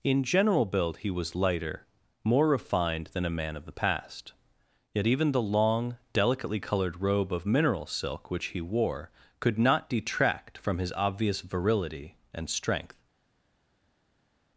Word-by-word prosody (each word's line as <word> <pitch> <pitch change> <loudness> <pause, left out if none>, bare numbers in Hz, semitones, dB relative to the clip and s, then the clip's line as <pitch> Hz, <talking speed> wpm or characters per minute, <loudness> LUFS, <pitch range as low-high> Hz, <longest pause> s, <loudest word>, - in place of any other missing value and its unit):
In 135 0 +3
general 185 - +4
build 90 -5 -1
he 105 - -3
was 85 -2 -4
lighter, 90 -4 -1 0.4
more 130 +8 +5
refined 85 - 0
than 90 - -2
a 85 -1 -2
man 80 -1 -4
of 75 +3 -12
the - - -11
past. - - -3 0.6
Yet 105 0 0
even 140 +6 +3
the 130 -2 +2
long, 110 +3 +1 0.2
delicately 110 0 +1
colored 95 -2 -2
robe 100 -1 +1
of 85 +1 -3
mineral 140 +9 +3
silk - - -5
which 90 +2 -4
he 90 - -2
wore 110 +8 -2 0.3
could 115 -3 +2
not 125 +4 +4
detract 115 -5 0
from - - -2
his 90 -1 -3
obvious 100 0 0
virility 90 -5 -2 0.2
and - - -7
strength. - - -2
100 Hz, 150 wpm, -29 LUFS, 90-120 Hz, 0.6 s, more